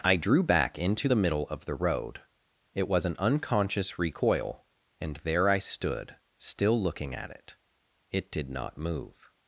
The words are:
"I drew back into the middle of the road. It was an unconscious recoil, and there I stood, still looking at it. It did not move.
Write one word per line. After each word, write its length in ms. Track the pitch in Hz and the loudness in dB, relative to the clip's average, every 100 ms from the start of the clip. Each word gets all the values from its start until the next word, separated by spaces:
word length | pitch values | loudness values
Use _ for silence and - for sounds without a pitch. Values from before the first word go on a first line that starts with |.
"I 120 | 92 | 4
drew 260 | 95 82 151 | 2 4 4
back 380 | 170 85 64 - | 6 4 2 0
into 280 | 90 107 | 0 0
the 100 | 135 | 2
middle 320 | 120 90 76 73 | 2 2 0 -2
of 160 | 73 | -6
the 100 | - | -6
road. 460 | 71 87 67 57 - _ _ _ _ _ | -2 0 0 -4 -12 _ _ _ _ _
It 140 | 98 92 | -4 2
was 200 | 92 | 2
an 100 | 87 80 | 2 0
unconscious 800 | 101 147 - 110 98 104 95 - | 0 0 0 0 2 -2 -4 -2
recoil, 640 | 85 - 117 82 52 - _ _ _ _ | -2 0 2 2 -2 -8 _ _ _ _
and 160 | 82 73 | -8 -4
there 320 | 82 82 98 | -2 2 4
I 100 | 98 | 2
stood, 580 | - - 82 58 50 - _ _ | 0 -4 -4 -4 -8 -18 _ _
still 420 | - - 101 117 | -6 0 2 4
looking 320 | 90 - 69 | 0 -2 -8
at 160 | 64 - | -8 -12
it. 260 | - - - _ _ _ _ _ | -14 -18 -20 _ _ _ _ _
It 220 | 95 - | -6 -4
did 180 | 80 67 | -6 -4
not 280 | 65 55 - | -6 -8 -4
move. 520 | 80 78 50 - - _ | -4 -4 -6 -16 -20 _